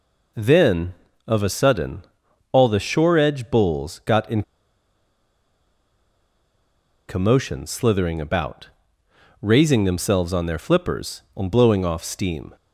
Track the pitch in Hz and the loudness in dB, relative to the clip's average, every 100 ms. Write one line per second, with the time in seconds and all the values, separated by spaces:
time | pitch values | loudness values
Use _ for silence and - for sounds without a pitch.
0 | _ _ _ - 107 170 143 85 87 - | _ _ _ -6 4 4 6 2 -4 -10
1 | _ _ - 110 101 - 139 107 69 92 | _ _ -4 -2 -2 0 0 0 -4 -8
2 | - _ _ _ _ 131 127 104 - - | -16 _ _ _ _ 2 4 2 -2 0
3 | 170 170 147 143 113 120 95 73 71 - | 2 2 0 -2 -2 0 2 -2 -8 -10
4 | - 110 - 110 - _ _ _ _ _ | -2 -2 0 -6 -6 _ _ _ _ _
5 | _ _ _ _ _ _ _ _ _ _ | _ _ _ _ _ _ _ _ _ _
6 | _ _ _ _ _ _ _ _ _ _ | _ _ _ _ _ _ _ _ _ _
7 | - 95 95 131 - 65 82 - 120 98 | -10 -2 2 2 0 -10 -10 -2 0 0
8 | 87 82 73 92 67 - - _ _ _ | -2 -4 -4 -4 -4 -12 -20 _ _ _
9 | _ _ _ _ 104 120 160 123 95 90 | _ _ _ _ 2 2 4 2 2 -2
10 | - 95 87 90 85 82 - 175 - 60 | 0 0 0 -4 -4 -6 -2 -2 -2 -8
11 | - - _ - 95 117 120 101 90 80 | -10 -16 _ -8 -2 4 4 4 0 -4
12 | - - 95 78 50 - _ | -10 -6 -6 -6 -12 -20 _